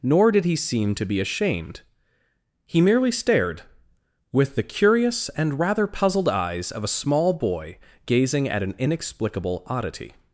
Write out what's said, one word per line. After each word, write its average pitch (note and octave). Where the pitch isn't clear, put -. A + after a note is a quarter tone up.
Nor E3+
did G3+
he E3+
seem G#2
to G#2
be G2
ashamed. F#2
He E3
merely A#3
stared, F#2
with C3+
the A2
curious A#3
and D3
rather G3+
puzzled F#3+
eyes F2+
of G#2+
a -
small D#3+
boy F2
gazing C3
at G2+
an G2
inexplicable G#2+
oddity. -